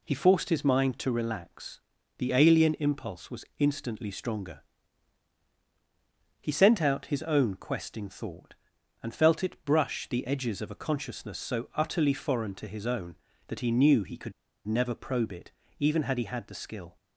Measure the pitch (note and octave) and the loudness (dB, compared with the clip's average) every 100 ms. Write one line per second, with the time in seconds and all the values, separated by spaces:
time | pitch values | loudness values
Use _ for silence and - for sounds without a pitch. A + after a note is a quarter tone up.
0 | - C#3+ F3+ F#3+ - D3+ C#3 C3 C3+ B2 | -4 4 4 4 2 0 2 4 2 0
1 | C3+ A#2 A2+ G2+ E2+ - - - _ _ | -2 -2 -2 -6 -10 -18 -18 -18 _ _
2 | _ _ B2 C3 D#3+ E3 D#3+ D#3 D3 C#3+ | _ _ -2 4 6 6 4 2 -2 -2
3 | A2+ F2+ - A#2+ - _ D3 C3+ B2 G#2+ | -6 -10 -10 -12 -12 _ 0 0 -6 -6
4 | G#2+ - A#2 G#2+ F2 C#2+ _ _ _ _ | -6 -6 -4 -4 -6 -14 _ _ _ _
5 | _ _ _ _ _ _ _ _ _ _ | _ _ _ _ _ _ _ _ _ _
6 | _ _ _ _ - - G3+ A#3 D3+ C#3 | _ _ _ _ -6 4 6 6 2 0
7 | - C#3+ E3 D3 A#2+ F#2+ - A#2+ - A2+ | -2 -4 2 2 2 -2 -6 -8 -6 -8
8 | G2+ - G#2+ E2+ - - _ _ _ _ | -10 -8 -10 -10 -18 -20 _ _ _ _
9 | A#2 - D#3+ E3 F#3 - - D#3 C#3 - | -10 4 4 4 -4 -6 0 0 0 -6
10 | - A#2+ - C#3 B2 G2 G#2 G#2+ - D3 | -4 -4 -2 -4 -4 -4 -8 -6 -4 -2
11 | - - - F#2 - A#2 - - D#3+ - | -4 -10 -10 -10 -4 -4 -4 -4 -2 0
12 | C#3+ C3+ - B2 A2 F#2+ G2+ G#2 A2 B2 | 0 0 0 -2 -2 -6 -8 -6 -4 -4
13 | F2 E2+ _ _ - A2+ A#2+ A#2 D3 C3 | -6 -14 _ _ -10 -4 0 4 6 6
14 | F#2 E2+ - - _ _ G#2 A2+ B2 A#2+ | 2 -8 -10 -12 _ _ -2 0 0 -4
15 | - B2+ A2 F2 - _ _ _ D3 D#3 | -4 -2 -2 -6 -14 _ _ _ 0 0
16 | B2+ B2 G2+ B2 - G2+ - G#2+ E2+ _ | 0 -2 -2 -6 -8 -14 -12 -10 -12 _
17 | _ | _